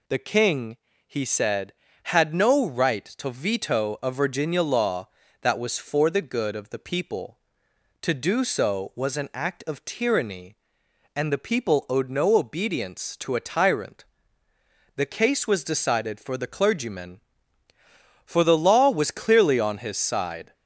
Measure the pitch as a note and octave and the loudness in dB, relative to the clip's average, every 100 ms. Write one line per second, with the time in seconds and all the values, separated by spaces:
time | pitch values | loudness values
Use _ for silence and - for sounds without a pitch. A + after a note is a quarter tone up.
0 | _ C3+ - G#3+ G#3+ C#3+ A2+ A#2 _ _ | _ -4 0 4 4 2 -6 -12 _ _
1 | _ C#3+ C3 - A2+ G2+ G2 _ _ _ | _ -6 -4 0 0 0 -4 _ _ _
2 | - F3 D#3 E3+ G#3+ C#4+ G#3 B2 C3 G#2+ | 2 2 4 2 4 4 2 0 0 0
3 | - - C#3 B2 E3+ A3+ - A#2+ G#2+ G#2 | -6 -8 -8 -6 -4 -4 0 0 0 -4
4 | C3 C3 C#3 B2+ D3+ F3 D#3+ B2 G#2 F2+ | -6 0 0 0 -2 0 2 2 2 -2
5 | F#2+ _ _ _ B2 G#2+ A#2+ - - D3 | -8 _ _ _ -2 0 -4 -8 -2 2
6 | D#3+ F#3+ D3 A#2+ G#2+ G#2 G#2 - - F3 | 2 2 -4 -4 -4 -6 -10 -14 -6 -6
7 | - G2+ G2 _ _ _ _ _ _ _ | -4 -8 -8 _ _ _ _ _ _ _
8 | - C#3 C#3+ A#3 B3+ - A2+ G2 F#2+ - | -4 -2 0 0 -2 0 0 0 -6 -6
9 | C3+ C#3 C#3 B2+ D#3+ - - C#3+ - - | -4 -4 -8 -6 -8 -6 -10 -10 -12 -4
10 | A#3+ G#3 A2+ F#2 F#2 _ _ _ _ _ | 0 0 -2 -10 -14 _ _ _ _ _
11 | _ C#3+ D#3 C#3 - A#3 G#3+ C#3+ - C3 | _ -4 -2 -2 -2 -2 2 0 2 -2
12 | C3 C3+ F3 A3 A#2+ D#3+ G#3+ D#3 F#2+ F2+ | 0 0 4 2 2 -4 -2 -2 -6 -8
13 | - - - B2 - D#3+ F#3+ C3+ F#2+ - | -12 -10 -4 -4 -2 2 2 2 -6 -16
14 | - _ _ _ _ _ _ _ _ - | -20 _ _ _ _ _ _ _ _ -6
15 | C#3+ - A3+ C#4 - F#3+ - D#3 - A#2 | -6 0 0 0 0 -2 0 -2 0 0
16 | A2 G#2 - B2+ B2+ - G3+ F#3 A#2 F#2 | -2 -8 -6 -6 -6 0 0 2 -6 -8
17 | F2+ F2+ _ _ _ _ _ _ _ _ | -12 -16 _ _ _ _ _ _ _ _
18 | _ _ _ E3+ E3 E3 E3 A3+ C#4 F3 | _ _ _ 2 4 4 6 6 4 2
19 | D3+ - - A3+ F3+ B2+ G#2+ G#2 A2+ G2 | -2 -2 4 6 6 4 2 -2 -8 -6
20 | - A2 F2+ E2 - _ | -4 -2 -4 -8 -14 _